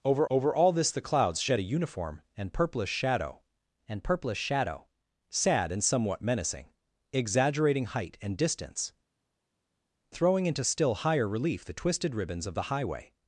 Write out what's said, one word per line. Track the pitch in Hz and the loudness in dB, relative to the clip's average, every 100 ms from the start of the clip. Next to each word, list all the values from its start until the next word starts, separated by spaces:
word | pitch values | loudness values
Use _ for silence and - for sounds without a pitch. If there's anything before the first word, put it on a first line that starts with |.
Over | 135 139 151 | 2 2 4
over | 131 139 | 4 2
all | 143 180 | 4 4
this | 165 156 | 4 0
the | 139 | -2
clouds | - 147 101 85 | 0 2 2 0
shed | - 123 | 0 0
a | 92 | 0
uniform | 151 170 - 80 73 _ | -2 -2 -4 -6 -8 _
and | - 95 | -10 -6
purplish | - 170 123 98 | 0 0 0 -4
shadow | - 131 123 73 - _ _ _ _ - | -2 0 0 -2 -8 _ _ _ _ -10
and | 104 | -8
purplish | - 180 127 101 | -2 0 0 -4
shadow, | - 139 101 71 _ _ _ _ _ | -2 0 0 -4 _ _ _ _ _
sad | - 196 135 82 | 0 2 2 2
and | 98 | 0
somewhat | - 131 107 95 | 2 2 0 -2
menacing, | 110 120 - 71 - _ _ _ _ | -2 -2 -2 -8 -14 _ _ _ _
exaggerating | 135 113 110 139 147 151 139 117 | -2 2 2 2 4 2 2 -2
height | 123 85 - | -4 -6 -8
and | 101 92 | -6 0
distance, | 160 - 69 - - _ _ _ _ _ _ _ _ _ _ _ _ | -2 -2 -8 -8 -10 _ _ _ _ _ _ _ _ _ _ _ _
throwing | - 175 190 180 | 0 2 4 0
into | 143 | 0
still | 127 - 147 | -2 2 2
higher | 107 156 160 104 | 2 2 2 2
relief | 107 160 - - | 0 0 -2 -6
the | |
twisted | - - - 170 | -4 -2 0 -2
ribbons | 110 87 85 87 | -2 -2 -4 -4
of | |
the | 87 - | -4 -2
highway. | 139 117 65 - _ | -2 -2 -6 -10 _